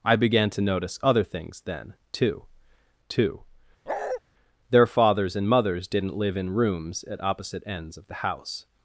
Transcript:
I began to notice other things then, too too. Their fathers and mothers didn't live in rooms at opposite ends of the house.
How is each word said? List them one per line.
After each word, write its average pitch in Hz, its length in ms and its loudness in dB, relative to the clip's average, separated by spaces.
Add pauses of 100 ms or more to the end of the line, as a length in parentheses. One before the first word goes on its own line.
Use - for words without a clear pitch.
I 117 120 6
began 110 360 4
to - 100 -4
notice 92 420 0
other 117 200 4
things 82 420 -8
then, 87 280 -10 (180)
too - 320 -2 (640)
too. - 340 0 (1300)
Their 120 160 8
fathers 101 480 2
and 101 140 -2
mothers 104 380 2
didn't 95 300 -2
live 101 200 -2
in 92 180 -4
rooms 90 540 -2
at 92 140 -10
opposite 95 440 -4
ends 82 300 -10
of - 100 -20
the - 140 -12
house. 85 440 -8 (200)